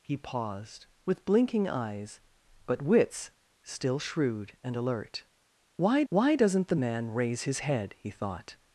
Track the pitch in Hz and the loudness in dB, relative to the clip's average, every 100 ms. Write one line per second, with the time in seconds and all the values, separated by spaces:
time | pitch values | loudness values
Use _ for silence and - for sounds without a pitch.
0 | - 139 - 123 110 98 113 - - _ | -6 -8 -4 -4 -4 -8 -12 -18 -20 _
1 | - 185 - 208 247 220 196 131 113 104 | -2 -2 4 4 4 0 0 -2 -4 -6
2 | 104 - _ _ _ - - 123 143 220 | -10 -16 _ _ _ -18 -4 -2 4 4
3 | - - - _ _ _ - - 131 135 | 4 -2 -14 _ _ _ -16 -4 -2 -2
4 | - 165 135 110 101 - 127 120 123 117 | -2 0 0 0 -8 -10 -6 -4 -2 -4
5 | - - _ _ _ _ _ - 180 277 | -6 -12 _ _ _ _ _ 0 2 2
6 | 294 180 262 302 214 190 180 165 123 117 | 2 2 4 4 4 4 2 2 2 -2
7 | 117 110 120 120 - 131 143 131 98 - | -2 0 0 0 -4 -2 0 0 -2 -8
8 | 107 - 104 92 - - _ | -12 -6 -6 -6 -12 -20 _